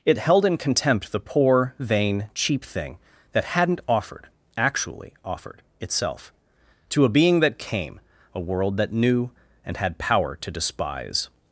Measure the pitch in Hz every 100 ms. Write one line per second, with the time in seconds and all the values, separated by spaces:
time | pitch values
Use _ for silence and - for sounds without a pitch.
0 | - 156 151 190 196 170 143 123 147 110
1 | - 104 - 147 131 127 127 - 120 107
2 | 104 101 107 - - 139 - 92 71 78
3 | _ _ _ 110 - 170 175 175 - 113
4 | - - - _ _ - 127 - - 65
5 | - _ - 90 - - _ _ 90 -
6 | 87 65 - _ _ _ _ _ _ -
7 | 131 113 175 175 151 113 - 110 73 50
8 | _ _ _ 95 85 92 98 98 104 113
9 | 120 123 120 _ _ _ - 87 95 80
10 | - 113 76 71 - 80 - - 73 69
11 | 53 - - _ _